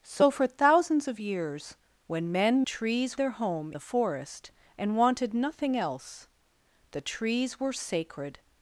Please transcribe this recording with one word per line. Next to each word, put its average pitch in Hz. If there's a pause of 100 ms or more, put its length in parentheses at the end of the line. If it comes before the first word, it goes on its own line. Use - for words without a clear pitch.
So, -
for 269
thousands 302
of 233
years, 175 (300)
when 165
men 220
trees 240
their 269
home 170
the 147
forest, 175 (260)
and 208
wanted 240
nothing 269
else, - (640)
the 143
trees 240
were 269
sacred. 160 (240)